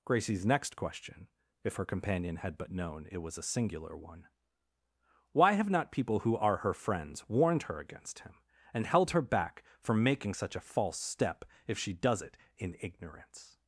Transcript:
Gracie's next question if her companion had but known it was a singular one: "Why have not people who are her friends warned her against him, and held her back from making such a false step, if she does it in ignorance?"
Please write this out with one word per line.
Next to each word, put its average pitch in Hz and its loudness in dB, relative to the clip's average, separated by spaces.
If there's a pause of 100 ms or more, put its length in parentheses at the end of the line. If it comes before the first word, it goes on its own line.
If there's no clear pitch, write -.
Gracie's 104 2
next - 2
question - -10 (340)
if - -4
her 95 -2
companion 90 -2
had 82 -6
but - -10
known 80 -6
it 92 -6
was 80 -8
a 80 -10
singular 80 -4
one: 82 -16 (1040)
"Why 175 8
have 202 2
not 175 2
people 110 0
who 113 2
are 104 4
her 98 2
friends 82 -4
warned 160 4
her - -8
against - -14
him, - -20 (320)
and 113 -2
held 175 6
her 175 4
back 107 0 (180)
from 110 4
making 120 2
such - -6
a 90 -6
false 98 -2
step, - -4 (220)
if 110 -4
she 98 -4
does 104 2
it 67 -14 (220)
in 90 -6
ignorance?" - -12 (100)